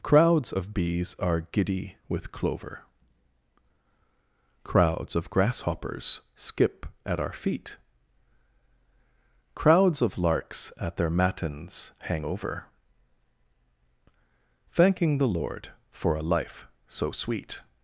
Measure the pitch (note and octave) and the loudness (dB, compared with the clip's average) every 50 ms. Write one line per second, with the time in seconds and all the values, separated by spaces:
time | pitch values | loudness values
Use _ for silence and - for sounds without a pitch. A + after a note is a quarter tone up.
0 | - - D3 D3 E3 E3 E3+ D#3 B2 - - G2 F#2 G2+ G#2 - F2 E2+ E2+ F2 | 4 6 6 6 8 6 4 2 2 0 -4 -4 -4 -2 -2 -2 0 0 0 0
1 | F2 - - - G2+ F2+ E2+ E2 E2 _ - G#2+ F2+ G2+ F#2 F#2+ F2+ F#2+ - _ | -2 -4 -4 -2 0 0 0 0 -2 _ 0 0 2 2 0 -4 -4 -8 -12 _
2 | _ - - - - - - - F2+ E2 - - - - - - - _ _ _ | _ -4 -4 -4 -4 -8 -8 -2 -2 -2 -2 -4 -8 -12 -14 -14 -18 _ _ _
3 | _ _ _ _ _ _ _ _ _ _ _ _ _ _ _ _ _ _ _ _ | _ _ _ _ _ _ _ _ _ _ _ _ _ _ _ _ _ _ _ _
4 | _ _ _ _ _ _ _ _ _ _ _ _ _ - - G2+ F2 E2 E2 C#2 | _ _ _ _ _ _ _ _ _ _ _ _ _ 2 4 4 4 4 2 -2
5 | C2+ - - E2+ E2 - - F#2+ F#2+ A#2 - - - E2+ E2 - - C#2+ - - | -6 -4 -4 -4 -4 0 0 2 2 2 0 -2 -2 -4 -4 -4 -6 -8 -8 -4
6 | - - - - _ _ _ - - - - - - - - _ - - - _ | -2 -2 -2 -4 _ _ _ -8 -8 -6 0 0 0 0 0 _ -16 -16 -16 _
7 | _ - F2+ E2+ D2+ D2+ - - - F#3+ F#3 F3+ _ - - _ _ _ _ _ | _ -4 -4 -2 -4 -6 -6 -4 -4 -4 -4 -4 _ -14 -18 _ _ _ _ _
8 | _ _ _ _ _ _ _ _ _ _ _ _ _ _ _ _ _ _ _ _ | _ _ _ _ _ _ _ _ _ _ _ _ _ _ _ _ _ _ _ _
9 | _ _ _ _ _ _ _ _ _ _ _ - - D3+ D#3+ F#3 G3 F#3 D#3 - | _ _ _ _ _ _ _ _ _ _ _ 2 4 6 6 6 6 4 4 2
10 | B2+ G#2 - - F2 E2 D#2+ C#2 - _ - - - - - - G2+ E2+ - - | -2 -2 0 0 2 2 2 0 -2 _ -6 -6 -6 -6 -8 -6 -6 -6 -2 -2
11 | F2 D#2+ E2 F2+ F2+ F#2 - - F2+ D2+ D2 D2 D#2+ - - - - - _ _ | -2 0 2 2 2 2 0 -4 -6 -6 -6 -8 -14 -10 -8 -10 -10 -10 _ _
12 | - - F2+ D#2 D2+ D2 F2 G#2 - - - - - _ _ _ _ _ _ _ | -6 -6 -4 -4 -2 -4 -6 -4 -6 -6 -6 -8 -12 _ _ _ _ _ _ _
13 | _ _ _ _ _ _ _ _ _ _ _ _ _ _ _ _ _ _ _ _ | _ _ _ _ _ _ _ _ _ _ _ _ _ _ _ _ _ _ _ _
14 | _ _ _ _ _ _ _ _ _ _ _ _ _ _ - - F3 G3 F#3 - | _ _ _ _ _ _ _ _ _ _ _ _ _ _ 4 4 6 6 6 2
15 | F3 D#3 D3 C3+ C#3 A#2+ F2+ E2 D2 A1+ A#1 - - - - _ _ _ _ - | 2 2 2 2 2 2 2 0 -2 -4 -6 -8 -12 -18 -20 _ _ _ _ -2
16 | - F2+ D#2 D#2 D#2 E2 F2 E2 C2+ - - - - - _ _ _ _ - - | 0 0 0 0 0 0 0 0 0 -4 -12 -18 -20 -20 _ _ _ _ -6 -4
17 | - D2+ - - - - A#2+ G#2+ - - - - - _ _ _ | -4 -4 -4 -6 -6 -4 -6 -6 -6 -10 -12 -12 -12 _ _ _